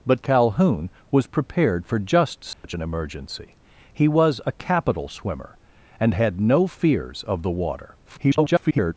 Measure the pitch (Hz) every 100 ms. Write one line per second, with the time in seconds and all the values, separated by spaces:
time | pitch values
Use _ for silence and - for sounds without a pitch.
0 | 123 127 - 131 120 104 185 92 87 -
1 | _ 139 - - 139 - 147 87 90 117
2 | 98 175 156 - - - - 87 82 82
3 | 78 73 71 - - _ _ - - -
4 | 151 151 160 120 - - - 180 - 80
5 | 71 - 104 73 - - _ _ - -
6 | 113 90 113 90 107 143 185 - 165 110
7 | 64 - - 90 90 87 85 67 - -
8 | _ - 139 139 151 175 - 135 85